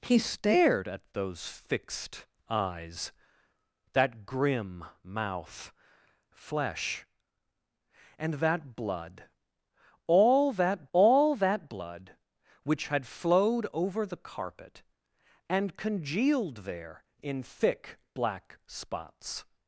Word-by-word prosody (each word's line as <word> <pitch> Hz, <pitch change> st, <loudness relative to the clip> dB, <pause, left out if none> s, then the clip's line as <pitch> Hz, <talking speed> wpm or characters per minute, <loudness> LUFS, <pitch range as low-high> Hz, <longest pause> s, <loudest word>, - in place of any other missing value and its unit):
He 245 Hz, -2 st, +5 dB
stared 220 Hz, -, +4 dB
at 100 Hz, +2 st, -10 dB
those 95 Hz, -4 st, -5 dB
fixed -, -, -6 dB, 0.2 s
eyes, 85 Hz, -3 st, -3 dB, 0.8 s
that 125 Hz, -5 st, +2 dB
grim 120 Hz, -9 st, -1 dB, 0.2 s
mouth, 95 Hz, -3 st, -6 dB, 0.6 s
flesh, -, -, -3 dB, 1.1 s
and 160 Hz, 0 st, -3 dB
that 160 Hz, -4 st, 0 dB
blood 90 Hz, -6 st, -7 dB, 0.8 s
all 250 Hz, +11 st, +7 dB
that 180 Hz, -6 st, 0 dB
all 260 Hz, +11 st, +8 dB
that 195 Hz, -, +1 dB
blood 90 Hz, -2 st, -12 dB, 0.5 s
which 150 Hz, 0 st, 0 dB
had 145 Hz, -4 st, -1 dB
flowed 205 Hz, -, +3 dB
over 190 Hz, +6 st, -1 dB
the 185 Hz, -3 st, -8 dB
carpet -, -, -11 dB, 0.7 s
and 190 Hz, -2 st, 0 dB
congealed 205 Hz, -, 0 dB
there 85 Hz, -4 st, -10 dB, 0.2 s
in 140 Hz, -3 st, -4 dB
thick, -, -, -2 dB, 0.2 s
black -, -, -4 dB
spots. -, -, -8 dB
150 Hz, 95 wpm, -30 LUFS, -, 1.1 s, all